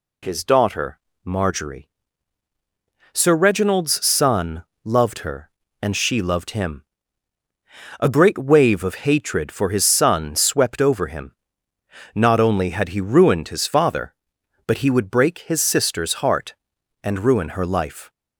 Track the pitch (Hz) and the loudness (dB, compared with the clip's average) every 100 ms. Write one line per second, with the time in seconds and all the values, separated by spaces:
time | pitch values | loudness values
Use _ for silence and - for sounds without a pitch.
0 | _ _ - 85 - 135 110 85 69 - | _ _ -10 -8 2 4 4 -2 -10 -12
1 | _ _ 92 95 95 - 76 67 _ _ | _ _ -8 -2 -2 -2 -10 -14 _ _
2 | _ _ _ _ _ _ _ _ _ _ | _ _ _ _ _ _ _ _ _ _
3 | _ - 180 165 190 202 202 190 156 - | _ -2 2 4 2 2 0 0 -2 -2
4 | - - 139 107 85 80 - _ 107 120 | 0 2 2 2 -2 -8 -14 _ -2 0
5 | 117 - 80 69 - _ _ _ 104 98 | 0 -2 -10 -12 -16 _ _ _ -4 -2
6 | - 123 90 87 - 110 90 73 _ _ | -2 -2 -2 -2 -4 -6 -6 -6 _ _
7 | _ _ _ _ _ _ _ - - - | _ _ _ _ _ _ _ -20 -20 -4
8 | 139 139 180 - 135 151 127 95 92 - | -2 4 4 2 4 6 6 2 -2 -4
9 | 143 147 - 90 76 - 95 101 - - | 0 0 0 -4 -6 -4 -2 0 0 2
10 | 143 87 76 76 - 143 127 - 139 123 | 2 0 -2 -4 -2 0 0 2 0 0
11 | 78 73 69 _ _ _ _ _ _ - | -4 -8 -14 _ _ _ _ _ _ -20
12 | - 104 117 113 113 101 92 85 92 98 | -10 2 4 4 4 2 -2 -4 -4 -4
13 | 92 139 175 87 73 85 - 143 160 69 | 2 4 6 4 -4 -8 -2 0 0 -4
14 | 64 _ _ _ _ _ - 113 139 127 | -10 _ _ _ _ _ -4 -2 0 0
15 | 95 123 143 - - 165 - 151 - - | 0 0 0 -2 -6 -4 0 0 -2 -4
16 | 82 - 139 78 - _ _ _ _ _ | -6 -2 -2 -2 -4 _ _ _ _ _
17 | 101 98 113 120 80 92 90 92 76 - | -6 -2 0 0 -2 -6 -2 -2 -4 -10
18 | - _ _ | -20 _ _